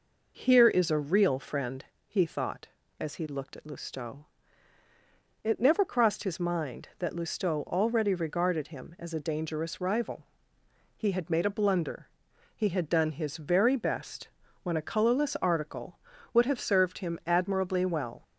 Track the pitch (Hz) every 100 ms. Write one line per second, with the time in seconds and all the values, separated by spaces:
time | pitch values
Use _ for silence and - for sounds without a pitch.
0 | _ _ _ - - 254 233 185 170 151
1 | 143 202 185 135 - 147 127 131 - _
2 | _ 202 170 - 120 - - _ _ _
3 | 151 - 151 139 135 - 151 139 - 139
4 | 120 131 151 _ _ _ _ _ _ _
5 | _ _ _ _ 220 - 254 320 392 -
6 | 226 - 196 - 175 175 143 127 151 _
7 | 175 - 165 - 180 151 - 180 226 226
8 | 208 180 160 170 180 165 139 147 139 -
9 | 165 160 156 151 160 151 165 - 180 226
10 | 226 123 _ _ _ _ _ _ _ _
11 | 214 180 165 165 202 202 208 185 139 -
12 | - _ _ _ _ _ 208 180 160 165
13 | 156 143 151 - 147 175 233 269 165 117
14 | - - - _ - _ 175 160 - 220
15 | 226 254 294 - 180 165 151 131 123 -
16 | - - - 233 240 262 - 190 180 -
17 | 175 170 - 175 185 190 185 185 185 165
18 | 120 - _